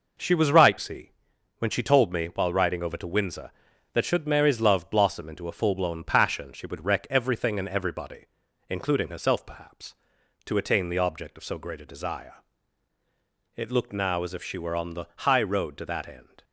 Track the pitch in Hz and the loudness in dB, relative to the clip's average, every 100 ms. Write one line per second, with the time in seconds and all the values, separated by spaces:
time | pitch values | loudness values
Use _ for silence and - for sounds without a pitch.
0 | _ _ - 170 151 156 131 - - 73 | _ _ 0 2 6 8 8 6 -8 -10
1 | - _ _ _ _ _ 113 - - 139 | -14 _ _ _ _ _ -4 -2 4 4
2 | 101 87 82 - 90 92 90 87 85 82 | 4 0 -2 0 0 2 0 0 -4 -6
3 | 87 98 98 - - _ _ _ _ 120 | -2 -2 -2 -6 -14 _ _ _ _ -2
4 | - 175 147 147 147 117 110 95 85 107 | 0 -2 2 2 2 4 4 4 2 2
5 | 101 - 78 78 85 - 110 95 90 82 | 4 2 -12 -8 -8 0 0 2 -2 -4
6 | 80 123 104 - 69 - 87 85 82 101 | 0 2 4 0 -10 -14 -10 -6 0 0
7 | - 131 123 117 117 104 95 95 90 80 | 0 -2 0 -2 0 -2 -2 -2 -2 -6
8 | 71 - _ _ _ _ _ 92 - 143 | -10 -14 _ _ _ _ _ -4 0 0
9 | 80 82 - 120 - - 87 _ - _ | -2 -4 -2 -2 -4 -18 -20 _ -20 _
10 | _ _ _ _ - 104 - 107 87 90 | _ _ _ _ -2 -2 0 0 0 0
11 | 90 82 80 - - 82 82 78 76 73 | 0 -2 -12 -12 -8 -8 -8 -12 -14 -8
12 | 87 76 65 - _ _ _ _ _ _ | -6 -6 -12 -20 _ _ _ _ _ _
13 | _ _ _ _ _ - 113 123 - 101 | _ _ _ _ _ -10 0 -2 0 -2
14 | 95 87 87 90 - 92 85 85 85 85 | 0 0 -2 -6 -8 -6 -2 -2 -2 -6
15 | 85 - - 131 101 98 80 71 80 82 | -10 -4 2 2 2 0 -2 -6 -6 -6
16 | 73 65 - - _ | -8 -16 -20 -20 _